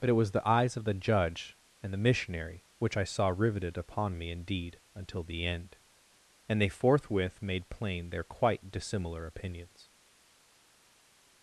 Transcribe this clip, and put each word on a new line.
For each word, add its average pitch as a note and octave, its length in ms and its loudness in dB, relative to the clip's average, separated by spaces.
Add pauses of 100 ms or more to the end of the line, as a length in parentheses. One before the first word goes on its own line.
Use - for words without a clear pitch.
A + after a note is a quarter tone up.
But B2+ 80 2
it A2+ 140 6
was G2+ 80 2
the - 160 0
eyes A#2+ 300 4
of A2 80 -8
the G#2+ 100 0
Judge F#2 640 0 (240)
and F#2+ 100 -6
the G2+ 140 0
missionary F2 560 0 (160)
which A2 180 0
I G2+ 60 2
saw F#2+ 280 2
riveted F#2+ 460 0
upon F#2+ 400 -4
me E2+ 140 -6
indeed F2 500 -4 (140)
until F#2 300 -8
the E2+ 200 -4
end; F2 320 -4 (720)
and A2 140 4
they G2 60 4
forthwith G#2 760 2
made F#2 260 -4
plain F2 420 -6
their E2 120 -4
quite G2+ 480 0
dissimilar E2+ 560 -6
opinions. F2 640 -12 (1500)